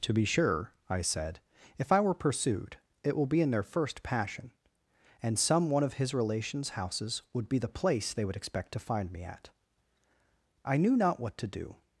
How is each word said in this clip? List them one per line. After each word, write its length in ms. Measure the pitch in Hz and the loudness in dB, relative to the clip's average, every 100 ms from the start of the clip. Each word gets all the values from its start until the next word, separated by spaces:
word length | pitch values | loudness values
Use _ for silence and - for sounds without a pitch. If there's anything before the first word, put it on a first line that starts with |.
To 120 | - | 2
be 120 | 110 | 2
sure, 480 | 104 - 151 80 101 _ _ | 4 4 4 2 -4 _ _
I 120 | 92 | -2
said, 380 | 90 - 78 82 _ _ - - | -2 -2 -4 -8 _ _ -20 -8
if 140 | 135 | 4
I 100 | 190 | 4
were 120 | 208 | 4
pursued, 640 | 175 151 123 139 98 - - _ _ | 2 0 2 0 -2 -4 -14 _ _
it 120 | 143 | -2
will 100 | 147 | 0
be 160 | 135 160 | 2 4
in 100 | 151 | 4
their 120 | 110 | 2
first 400 | - 175 143 - | 0 -2 -2 -6
passion; 480 | - 123 98 - - _ _ _ _ _ _ - | -4 -2 -2 -6 -14 _ _ _ _ _ _ -6
and 160 | 117 110 | -2 0
some 320 | - 160 165 | 4 4 4
one 140 | 143 | 2
of 100 | 139 | 2
his 200 | - 131 | 0 -2
relations' 560 | 135 110 110 110 143 139 | 0 0 0 -4 -6 -6
houses 520 | - 92 - 107 - _ | -6 -6 -4 -6 -8 _
would 140 | 123 110 | -6 0
be 120 | 131 | 0
the 80 | - | -2
place 460 | - 185 127 - | 0 0 0 -2
they 120 | - | -4
would 100 | 101 | -4
expect 360 | 95 - 95 - | -4 -6 -6 -6
to 60 | 110 | -8
find 320 | - 110 90 | -2 -2 -2
me 120 | 87 | -8
at 260 | 87 92 - _ _ _ _ _ _ _ _ _ _ _ | -12 -14 -20 _ _ _ _ _ _ _ _ _ _ _
I 140 | - 139 | -2 2
knew 180 | 202 | 4
not 240 | 262 190 - | 4 2 2
what 180 | 117 - | -6 -6
to 100 | 107 | -8
do. 300 | 92 85 - _ _ | -6 -10 -12 _ _